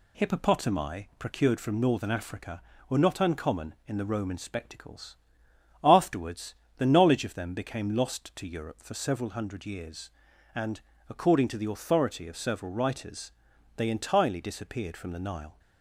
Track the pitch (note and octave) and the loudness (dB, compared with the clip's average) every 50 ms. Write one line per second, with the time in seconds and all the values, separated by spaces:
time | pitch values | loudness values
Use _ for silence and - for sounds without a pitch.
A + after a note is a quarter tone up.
0 | _ _ _ - G#3 G3+ F#3+ E3+ - - G3 - - A#2+ G2 D#2+ D2 D2 D#2+ G2 | _ _ _ -2 0 0 0 2 4 4 4 4 2 0 0 0 -2 -2 -6 -8
1 | G2+ _ _ _ - A#2 - - C#3+ C3 A2+ - - A#2 G#2+ A2 A#2+ B2+ A#2+ G#2 | -10 _ _ _ -12 -10 0 4 4 4 4 2 -2 -4 -2 2 2 2 2 0
2 | - G2+ A2+ A2 - - - G2 - - E2+ E2+ - - - - - _ C3 C#3 | 0 -2 -2 -2 -2 -8 -12 -12 -10 -12 -12 -12 -14 -20 -20 -20 -6 _ 2 4
3 | D#3+ F#3 - - F#3+ F3 D#3 - - D3 A2+ E2+ D#2 D#2 - _ _ - A2 G2+ | 4 4 4 4 2 2 2 2 0 0 0 0 -4 -10 -12 _ _ -6 -4 -4
4 | G2+ G2+ G#2+ G#2 G2+ F#2 F#2 F2 - - - A#2+ - - - - - - - - | -2 -2 -2 -2 -2 -2 -4 -6 -8 -8 -8 -8 -8 -8 -20 -18 -16 -18 -16 -16
5 | - - - _ _ _ _ _ _ _ _ _ _ _ _ _ - D3 E3+ F#3 | -16 -18 -18 _ _ _ _ _ _ _ _ _ _ _ _ _ 8 8 8 8
6 | - - - G2 E2 E2+ F2 - - - - _ _ _ _ - C3 B2+ C#3 E3+ | 8 2 -8 -8 -6 -8 -8 -10 -12 -16 -16 _ _ _ _ -2 2 6 8 8
7 | F#3 E3+ C3+ - - F#2+ - - F2 F2 F2+ G#2 G2 - - A2+ G#2 G#2 G#2+ A#2 | 8 8 6 4 0 -8 -6 -8 -8 -6 -6 -8 -8 -6 -6 -4 -2 0 0 0
8 | B2+ - - - _ - _ - G2+ F2 E2 E2 D#2 D#2+ - - - - A2+ - | 0 -2 -4 -12 _ -16 _ -12 -12 -10 -8 -10 -10 -10 -14 -18 -14 -12 -10 -6
9 | - C#3+ C#3 B2 B2 A2 - A#2 A2 G2 G2+ F#2 - G#2 G2+ F#2 E2 D#2 D#2 - | -2 -2 -2 -2 -2 -6 -4 -6 -8 -6 -8 -10 -10 -10 -10 -8 -10 -12 -12 -16
10 | - - _ _ _ _ _ _ _ _ _ A#2+ A2 A2 G#2+ - _ _ _ _ | -18 -18 _ _ _ _ _ _ _ _ _ -4 -4 -4 -6 -8 _ _ _ _
11 | _ - - - - E3+ E3+ C#3 B2+ G#2+ - G#2 G#2+ G#2+ G#2 - - - E3 E3 | _ -18 -14 0 4 4 6 6 4 0 0 -4 -4 -4 -4 -6 0 2 4 4
12 | C#3+ A2 - - E2+ E2 E2 - - B2+ A2 - G2+ F#2 F#2 A2 B2 C3+ B2+ - | 4 0 -2 -8 -12 -12 -12 -6 -4 -4 -4 -4 -6 -8 -4 -2 -2 -2 -2 -4
13 | - - - - - - _ _ _ _ _ _ _ _ _ - A2+ A2+ A2+ G#2+ | -10 -12 -12 -12 -14 -16 _ _ _ _ _ _ _ _ _ -2 0 0 0 -2
14 | - - - G3+ F#3+ B2 F#2 E2+ - G#2 - - - _ - B2 G#2+ E2+ D#2+ - | -2 4 4 4 4 4 0 -4 -6 -8 -8 -10 -12 _ -8 -6 -6 -6 -8 -8
15 | - F2+ E2+ F2 F#2 G2+ F#2 D#2+ D2+ D#2 - _ _ _ _ _ | -8 -8 -6 -4 -4 -6 -6 -6 -10 -14 -18 _ _ _ _ _